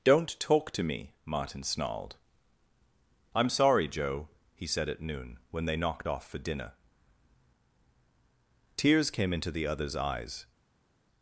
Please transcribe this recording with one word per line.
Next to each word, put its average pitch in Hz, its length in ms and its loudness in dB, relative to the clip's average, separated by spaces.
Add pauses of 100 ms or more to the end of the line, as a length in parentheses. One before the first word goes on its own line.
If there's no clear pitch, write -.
"Don't 156 360 4
talk 151 320 2
to 98 120 -2
me," 65 300 -4 (120)
Martin 71 360 -4
snarled. 57 540 -6 (1200)
"I'm 123 160 2
sorry, 131 360 4
Joe," 71 440 -4 (260)
he 90 100 -10
said 76 220 -2
at 73 140 -6
noon, 65 380 -8 (100)
when 82 160 -2
they 80 100 0
knocked 82 320 -2
off 71 240 -4
for - 80 -10
dinner. 69 360 -6 (2000)
Tears 151 340 4
came 92 240 0
into 85 180 -2
the 78 140 -2
other's 73 300 -2
eyes. 67 500 -4 (760)